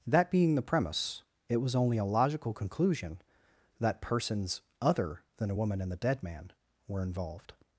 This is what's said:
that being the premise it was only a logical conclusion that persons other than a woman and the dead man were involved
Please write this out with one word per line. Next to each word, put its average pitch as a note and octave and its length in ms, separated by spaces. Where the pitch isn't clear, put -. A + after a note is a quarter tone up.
that E3 240
being E3+ 240
the C#3 60
premise - 600
it A#2+ 100
was B2 180
only B2 220
a G#2 80
logical A#2 480
conclusion G2+ 680
that A2 220
persons G#2+ 600
other A#2+ 420
than G#2 120
a G2 60
woman G2+ 280
and F#2 100
the F2+ 40
dead B2+ 280
man E2+ 280
were G2 140
involved F2+ 520